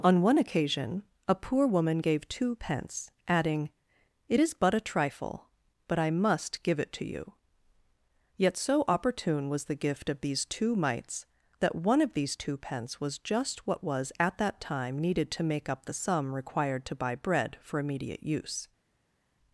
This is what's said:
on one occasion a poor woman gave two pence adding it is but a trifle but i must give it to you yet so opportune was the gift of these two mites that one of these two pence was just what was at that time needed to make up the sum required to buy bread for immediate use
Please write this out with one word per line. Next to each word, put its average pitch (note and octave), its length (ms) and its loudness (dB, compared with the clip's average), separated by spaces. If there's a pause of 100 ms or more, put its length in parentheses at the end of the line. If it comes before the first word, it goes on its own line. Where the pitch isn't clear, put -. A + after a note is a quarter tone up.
on F3+ 200 8
one B3+ 160 6
occasion C#3+ 640 0 (240)
a F#3+ 80 4
poor C4+ 320 0
woman E3 320 2
gave D#3 320 0
two B3 260 -2
pence - 540 -6 (180)
adding D#3+ 400 0 (600)
it A#3+ 120 4
is D#4 140 4
but F#3+ 220 2
a A3 60 2
trifle - 720 -4 (360)
but E3 140 0
i D#3 100 2
must F3 540 0
give D#3+ 160 2
it - 140 -4
to - 100 -8
you - 300 -10 (1000)
yet F#3 200 4
so C#4+ 320 2
opportune D3+ 600 0
was C#3+ 160 -2
the C#3+ 120 -4
gift C#3+ 320 -2
of C#3 120 -4
these C#3 240 -2
two A3+ 300 -2
mites C#3+ 520 -2 (340)
that - 160 2
one G#3+ 240 4
of C#4 120 2
these C#3+ 220 -2
two C#3+ 220 -4
pence A#2+ 420 -8
was C#3+ 200 -4
just - 500 -2
what F#3 160 -2
was C3+ 340 -2
at F3 200 2
that G3+ 200 0
time C3 400 -4
needed D#3 320 0
to - 140 -2
make D3+ 240 0
up C3+ 160 -4
the - 80 -8
sum C#3 420 -2
required C3+ 520 -2
to C#3+ 100 -6
buy B2 180 -2
bread C#3 460 0
for - 180 -4
immediate C#3 460 -4
use - 420 -4 (880)